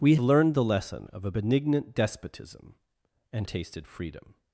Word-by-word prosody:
"We 150 +2 +7
learned 150 +5 +5
the 130 -3 +2
lesson 105 -3 -3
of 105 -1 -12
a 100 - -4
benignant 130 +4 0
despotism, 110 -2 -6 0.6
and 105 -3 -5
tasted 85 -5 -9
freedom." 80 -2 -13
110 Hz, 145 wpm, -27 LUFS, 100-140 Hz, 0.6 s, We